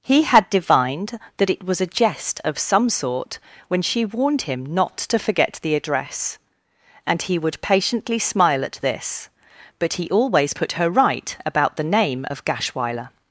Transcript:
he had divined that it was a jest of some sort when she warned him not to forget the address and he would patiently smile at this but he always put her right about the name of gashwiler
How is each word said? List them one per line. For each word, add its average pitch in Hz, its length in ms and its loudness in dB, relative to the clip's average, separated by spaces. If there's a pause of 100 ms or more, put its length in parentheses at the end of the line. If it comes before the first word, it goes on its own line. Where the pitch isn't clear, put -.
he 285 200 4
had 226 260 6
divined 165 680 2 (180)
that 196 120 2
it 190 140 -2
was 180 160 -2
a 190 80 0
jest - 560 -2
of 151 140 -2
some 226 320 2
sort 127 500 -4 (280)
when 180 140 0
she 233 240 0
warned 262 380 0
him 127 220 -4
not 170 320 0
to - 220 0
forget - 420 0
the 156 140 0
address - 640 -4 (680)
and 170 180 -2
he 180 160 -2
would 156 220 -4
patiently 220 580 0
smile 160 440 2
at - 180 -8
this - 480 -4 (500)
but 165 140 -2
he 175 160 -4
always 196 440 2
put - 220 -4
her 170 160 0
right 185 560 0
about 147 320 0
the 151 60 -4
name 156 460 0
of - 160 -8
gashwiler 120 680 -4 (200)